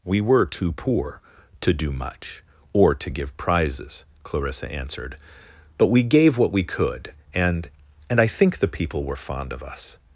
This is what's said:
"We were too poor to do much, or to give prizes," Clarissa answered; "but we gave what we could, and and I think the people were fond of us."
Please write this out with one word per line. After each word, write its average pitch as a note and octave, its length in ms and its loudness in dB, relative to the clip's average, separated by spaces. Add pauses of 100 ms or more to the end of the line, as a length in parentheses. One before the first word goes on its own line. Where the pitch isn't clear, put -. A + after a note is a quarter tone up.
"We F#2+ 160 0
were A2+ 280 4
too F2+ 240 -2
poor - 500 -4 (400)
to - 120 2
do D2+ 180 -2
much, - 500 -10 (320)
or F2+ 220 6
to - 160 -6
give C#2 260 -6
prizes," E2 680 -2 (180)
Clarissa - 480 -6
answered; C2+ 440 -10 (600)
"but A2 100 6
we A#2+ 140 4
gave C#3+ 380 4
what A2 120 4
we G2+ 120 0
could, C2 500 -4 (220)
and F2 340 0 (400)
and A#2+ 100 2
I A2+ 60 6
think F#3 320 2
the G2+ 100 2
people D2+ 360 -4
were C#2 120 -4
fond C2+ 380 -8
of C2 80 -12
us." - 380 -12 (160)